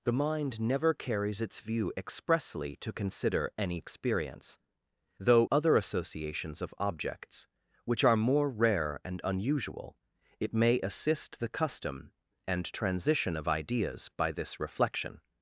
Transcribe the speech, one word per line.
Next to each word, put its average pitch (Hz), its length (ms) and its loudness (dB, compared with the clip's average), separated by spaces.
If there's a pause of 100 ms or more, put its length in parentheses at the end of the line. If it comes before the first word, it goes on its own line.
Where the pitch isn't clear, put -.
the 123 100 0
mind 143 460 -2
never 135 360 2
carries 104 460 -2
its 107 180 -4
view 110 360 -2
expressly 80 800 -2
to - 140 -8
consider 98 640 0
any 87 240 -2
experience: - 800 -4 (600)
Though 117 320 6
other 151 240 4
associations 80 840 0
of 87 160 -6
objects, - 720 -4 (380)
which 117 200 2
are 117 120 6
more 139 340 2
rare 101 520 2
and 90 220 -6
unusual, 104 720 -4 (420)
it 107 140 -4
may 117 280 4
assist - 580 0
the 117 100 -4
custom - 640 -4 (340)
and 90 200 0
transition 95 680 0
of 78 140 -2
ideas 78 680 -2
by 80 140 0
this 78 280 -2
reflection. - 640 -2 (180)